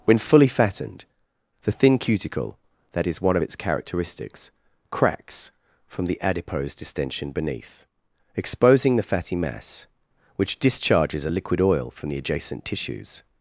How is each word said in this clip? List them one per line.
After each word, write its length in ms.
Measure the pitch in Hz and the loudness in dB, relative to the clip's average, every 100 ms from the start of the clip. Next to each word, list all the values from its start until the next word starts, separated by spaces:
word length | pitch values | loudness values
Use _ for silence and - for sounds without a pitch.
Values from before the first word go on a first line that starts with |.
When 120 | - 110 | 4 4
fully 300 | - 151 139 | 6 6 6
fattened, 580 | - 107 - 52 92 - _ _ _ _ _ | 4 2 0 -10 -12 -20 _ _ _ _ _
the 80 | - | -6
thin 280 | - 135 131 | 4 4 4
cuticle, 580 | - 107 - - 55 - _ _ _ | 2 -2 -2 -6 -8 -10 _ _ _
that 120 | 87 | -4
is 160 | 87 80 | -2 0
one 160 | 92 90 | 0 2
of 60 | |
its 140 | - | 0
characteristics, 960 | - 98 76 - 87 85 - 58 - - _ _ _ _ | -4 -4 -4 -4 -6 -6 -8 -12 -12 -16 _ _ _ _
cracks, 600 | - 113 - - - - _ _ _ _ | 0 0 0 -8 -6 -6 _ _ _ _
from 180 | - | -6
the 160 | 87 - | -4 -2
adipose 540 | 92 87 - 76 71 | -2 -2 -4 -6 -4
distension 560 | - - - 67 - 73 | -6 -6 -4 -6 -6 -6
beneath, 540 | 71 78 62 - - _ _ _ _ _ | -4 -4 -6 -12 -20 _ _ _ _ _
exposing 600 | - - - 123 131 135 | -6 -6 4 6 6 4
the 80 | 120 | 0
fatty 320 | - 92 - | 0 -4 -2
mass, 520 | 90 78 55 - - - _ _ _ _ - | -4 -4 -6 -10 -10 -12 _ _ _ _ -4
which 220 | 98 - | -4 2
discharges 680 | 131 - - 92 76 80 | 0 0 2 2 2 -2
a 60 | 73 | -2
liquid 320 | 90 - 87 | -4 -2 2
oil 280 | 95 78 62 | 4 2 -2
from 200 | - 76 | -10 -8
the 80 | 69 | -6
adjacent 460 | 69 73 - - | -4 -4 -4 -6
tissues. 600 | - - - 53 - - _ _ | -8 -6 -6 -10 -12 -14 _ _